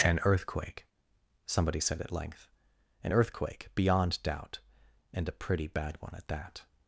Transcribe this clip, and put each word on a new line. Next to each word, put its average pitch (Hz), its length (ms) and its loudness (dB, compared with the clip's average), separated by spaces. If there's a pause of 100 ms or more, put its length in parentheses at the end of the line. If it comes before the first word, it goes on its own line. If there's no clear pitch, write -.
"An 82 200 6
earthquake," - 640 0 (580)
somebody 80 340 2
said 82 220 0
at 80 100 -6
length. 80 360 -6 (560)
"An - 100 0
earthquake, - 640 0
beyond 92 480 4
doubt, 73 360 -6 (520)
and 82 160 -2
a - 100 -8
pretty 78 300 -2
bad 76 340 -6
one - 140 -12
at 85 140 -14
that. - 340 -8 (240)